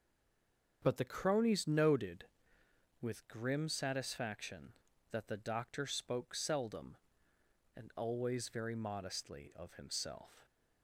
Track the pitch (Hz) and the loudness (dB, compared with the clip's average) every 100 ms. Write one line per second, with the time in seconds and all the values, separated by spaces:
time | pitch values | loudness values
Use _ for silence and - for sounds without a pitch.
0 | _ _ _ _ _ _ _ _ 131 - | _ _ _ _ _ _ _ _ 2 2
1 | 123 - 185 208 233 196 - 151 156 135 | -4 0 4 6 6 4 4 6 8 6
2 | 98 87 - _ _ - _ _ _ _ | 2 -8 -16 _ _ -20 _ _ _ _
3 | 117 110 - 110 123 143 156 - 139 135 | -4 -4 -10 -4 0 2 0 0 0 0
4 | 127 - 117 104 - 92 67 - _ _ | -4 -2 -4 -4 -8 -10 -14 -18 _ _
5 | _ 113 - 104 113 113 117 - 139 - | _ -4 -2 -4 0 -2 -2 -4 -2 -4
6 | - 123 123 - - 151 113 95 65 - | 0 -2 -2 -4 0 0 -2 -6 -10 -16
7 | _ _ _ _ _ _ _ - 113 - | _ _ _ _ _ _ _ -16 -12 -4
8 | 113 120 123 123 - 117 113 113 107 101 | -2 0 0 0 -2 -2 -2 -2 -2 -2
9 | 92 - - 73 71 - 87 - 69 - | -4 -6 -6 -12 -12 -12 -12 -12 -6 -4
10 | - 62 - - - _ _ _ | -4 -8 -14 -20 -20 _ _ _